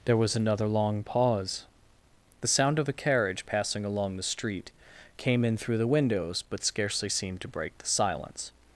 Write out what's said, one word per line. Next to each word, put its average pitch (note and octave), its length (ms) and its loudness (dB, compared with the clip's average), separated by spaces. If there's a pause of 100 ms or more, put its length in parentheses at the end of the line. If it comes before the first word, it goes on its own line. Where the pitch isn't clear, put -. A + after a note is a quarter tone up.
There A#2+ 120 4
was A2 180 2
another A2 300 2
long G#2+ 380 2
pause. A#2 600 0 (800)
The A#2+ 60 -2
sound C#3+ 320 4
of C#3+ 100 0
a C3+ 40 -4
carriage A2+ 520 0
passing G#2 400 -2
along G2+ 320 -2
the F#2 60 -8
street - 480 -4 (460)
came B2 280 2
in A2+ 120 2
through A2+ 200 -2
the A#2 160 2
windows, G#2 560 0
but - 160 -6
scarcely G2+ 440 -2
seemed F#2 320 -4
to - 60 -10
break D#2+ 300 -6
the - 100 -10
silence. - 640 -2 (240)